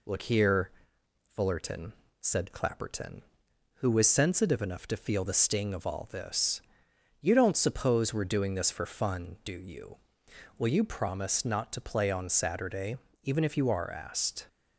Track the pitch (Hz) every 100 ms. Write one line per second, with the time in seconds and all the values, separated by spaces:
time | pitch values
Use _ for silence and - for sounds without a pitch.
0 | - 95 - 113 104 95 92 - _ _
1 | _ _ _ - 95 85 - 95 82 -
2 | _ _ - 90 95 - - - - -
3 | - - - _ _ _ _ _ 127 110
4 | 107 - 151 180 208 - 98 90 - 110
5 | - 101 92 92 - 107 101 95 92 76
6 | - 95 90 - - - _ _ _ _
7 | _ _ 156 240 233 170 139 - 131 117
8 | 113 110 95 104 98 95 90 - - -
9 | 107 90 87 87 - 90 95 67 50 -
10 | _ _ _ - - - 117 165 220 -
11 | 95 95 98 - 123 107 117 - - 113
12 | 101 92 90 - 85 90 92 95 98 127
13 | _ _ - 143 156 - 131 92 87 80
14 | - - - - - _ _